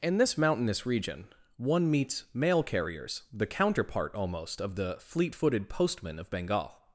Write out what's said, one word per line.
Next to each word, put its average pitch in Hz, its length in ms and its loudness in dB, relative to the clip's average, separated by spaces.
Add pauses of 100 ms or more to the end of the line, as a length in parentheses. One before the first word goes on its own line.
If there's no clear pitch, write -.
In 175 160 0
this 254 180 4
mountainous 123 480 2
region 101 480 -2 (260)
one 156 340 2
meets 139 420 0
mail 160 300 2
carriers, 80 580 -4 (100)
the 107 140 -2
counterpart 98 720 0
almost 87 440 -4
of 98 160 -4
the 92 240 -2
fleet - 380 -2
footed 117 380 0
postmen 85 480 -2
of 82 120 -12
Bengal. 90 520 -2 (120)